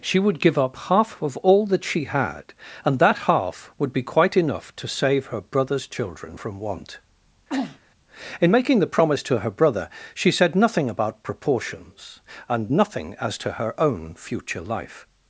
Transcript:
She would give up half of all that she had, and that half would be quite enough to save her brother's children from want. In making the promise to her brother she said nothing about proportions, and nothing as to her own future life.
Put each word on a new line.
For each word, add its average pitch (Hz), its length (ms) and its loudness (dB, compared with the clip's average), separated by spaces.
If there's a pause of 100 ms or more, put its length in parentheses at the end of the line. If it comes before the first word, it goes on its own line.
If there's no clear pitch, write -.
She - 180 0
would 190 220 2
give 156 160 6
up 131 180 0
half - 460 0
of 143 160 -4
all 196 300 4
that 190 160 0
she 156 220 -2
had, 80 500 -2 (280)
and 139 140 2
that 180 320 4
half 110 480 0
would 139 160 -2
be 127 100 -2
quite 175 340 2
enough 151 400 0
to - 120 -12
save 135 380 0
her 107 160 -8
brother's 135 440 -2
children 82 520 -10
from 98 240 -10
want. 101 400 -8 (1400)
In 170 100 4
making 254 280 4
the 160 140 0
promise 151 300 2
to 120 160 0
her 101 100 -4
brother 101 400 0 (240)
she - 180 2
said 175 240 2
nothing 190 340 2
about 107 340 -4
proportions, - 960 -6 (280)
and 113 240 -2
nothing 131 500 0
as 117 180 -4
to 95 140 -4
her 113 260 -6
own 87 360 -2
future - 480 -8
life. 98 440 -10 (220)